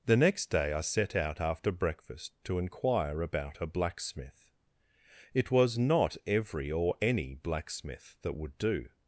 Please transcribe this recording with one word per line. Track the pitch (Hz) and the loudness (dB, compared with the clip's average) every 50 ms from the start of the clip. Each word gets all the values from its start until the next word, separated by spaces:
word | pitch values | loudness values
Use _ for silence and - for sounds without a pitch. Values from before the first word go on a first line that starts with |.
| _ | _
The | - 113 | 6 6
next | 117 147 185 196 - - _ | 6 6 4 4 2 -4 _
day | - 82 73 73 73 | 2 2 2 2 -2
I | 76 | -2
set | 78 - - 110 101 - - | -2 0 0 0 0 2 0
out | 95 78 78 76 - | -2 -2 -2 -2 -2
after | 82 80 80 - - 107 | -2 -2 -2 0 -2 -4
breakfast | 92 87 90 80 78 - _ - - - - - _ _ _ | -2 0 -2 -2 -2 -4 _ -14 -14 -12 -12 -16 _ _ _
to | - 92 | -4 -2
inquire | 90 90 90 - - - 127 123 104 80 73 76 80 | -2 -2 -4 -4 -2 0 2 2 2 0 0 -2 -2
about | 85 80 - 76 71 71 - - | -4 -2 -2 -4 -4 -4 -6 -8
a | 82 | -8
blacksmith. | 80 - 90 87 87 - - - - - - 65 65 _ _ _ _ _ _ _ _ _ _ _ _ _ _ _ _ - - - - - | -4 -2 0 0 0 -2 -6 -10 -10 -10 -10 -14 -14 _ _ _ _ _ _ _ _ _ _ _ _ _ _ _ _ -20 -20 -20 -2 -2
It | 131 123 - | -2 0 4
was | 127 127 127 123 113 | 6 6 6 4 4
not | 117 120 135 160 165 104 78 - - _ | 0 2 4 4 4 4 2 0 -6 _
every | - 104 110 110 - - 76 69 71 | 0 0 0 0 -2 -6 -6 -4 -2
or | 78 82 85 87 - _ | 0 0 2 0 0 _
any | 104 117 127 101 73 67 65 | 0 0 2 0 -2 -4 -10
blacksmith | 69 - 85 80 78 - - - - - 73 67 - - - - _ | -8 -4 -4 -4 -4 -4 -8 -12 -10 -10 -10 -12 -12 -16 -20 -20 _
that | - - - | -6 -6 -6
would | 76 78 73 - | -4 -8 -8 -6
do. | _ 107 110 104 78 60 - _ _ _ | _ -2 0 0 -2 -6 -10 _ _ _